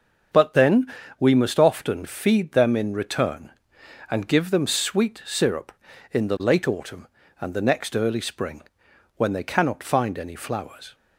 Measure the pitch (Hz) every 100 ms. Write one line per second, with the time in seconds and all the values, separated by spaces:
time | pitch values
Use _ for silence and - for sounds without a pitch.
0 | _ _ _ - 151 143 131 220 254 -
1 | - - 131 131 117 - 156 - - 87
2 | 90 - 202 214 170 127 120 117 104 101
3 | 101 - 104 73 85 _ _ _ - -
4 | - 110 101 147 175 185 143 - - 190
5 | 226 - - - 139 80 - _ - -
6 | - 123 104 98 101 175 151 92 - 92
7 | - _ _ _ 92 92 107 - - 107
8 | 113 113 - - 87 76 _ _ _ _
9 | _ _ 107 95 - - 156 104 - 135
10 | 117 90 85 85 - 113 76 - - _
11 | _